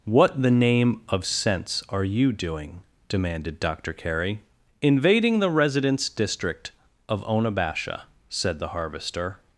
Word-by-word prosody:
"What 130 +4 +5
the 125 -1 +4
name 120 -1 +4
of 95 -1 -1
sense - - 0
are 100 0 -2
you 120 +8 +2
doing?" 85 -4 -8 0.3
demanded 85 -5 -4
Doctor 80 -2 -4
Carey. 90 +6 -4 0.4
"Invading 200 - +5
the 195 -2 +3
residence 140 -3 +2
district - - -4 0.4
of 105 -2 -2
Onabasha," 110 -4 -2 0.3
said - - -2
the - - -6
Harvester. 90 +2 -6
110 Hz, 125 wpm, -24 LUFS, 90-135 Hz, 0.4 s, What